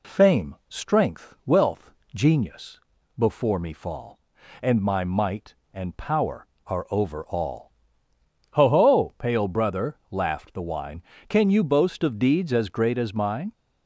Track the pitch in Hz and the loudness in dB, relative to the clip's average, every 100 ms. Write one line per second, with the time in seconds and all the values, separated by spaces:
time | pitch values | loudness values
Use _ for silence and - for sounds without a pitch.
0 | - - 196 143 73 71 _ - - 214 | -10 4 4 4 -2 -14 _ -14 0 2
1 | 147 80 - _ - 180 127 85 - _ | 2 -4 -20 _ 2 2 2 -2 -20 _
2 | _ - 139 160 90 - - - _ _ | _ 0 2 4 0 -8 -20 -20 _ _
3 | _ - 110 - 117 95 85 78 90 73 | _ -2 -2 0 -2 -2 -4 -8 -10 -10
4 | 67 - _ _ - - 127 117 98 95 | -14 -20 _ _ -20 -6 0 0 2 -2
5 | 90 95 101 107 - _ _ 95 92 - | 0 0 -2 -4 -10 _ _ -10 -8 -8
6 | - 151 104 65 - _ - 90 - 101 | -6 -4 -4 -6 -18 _ -8 -8 -4 -4
7 | 98 76 - 87 78 57 - _ _ _ | -4 -6 -8 -6 -6 -8 -18 _ _ _
8 | _ _ _ _ _ - 135 151 247 262 | _ _ _ _ _ 2 4 6 6 4
9 | 98 _ 120 117 104 90 107 92 123 - | 0 _ -2 0 0 0 -2 -2 -6 -8
10 | _ 95 85 76 - - 85 78 71 82 | _ -4 -2 -4 -8 -10 -6 -6 -8 -14
11 | _ - - 208 202 202 156 143 180 - | _ -20 -2 0 2 2 2 2 2 0
12 | 160 107 127 160 175 120 101 - 113 123 | -4 0 2 2 0 -2 -2 -2 -2 0
13 | 117 104 104 113 202 _ _ _ | -4 -2 -4 -4 -8 _ _ _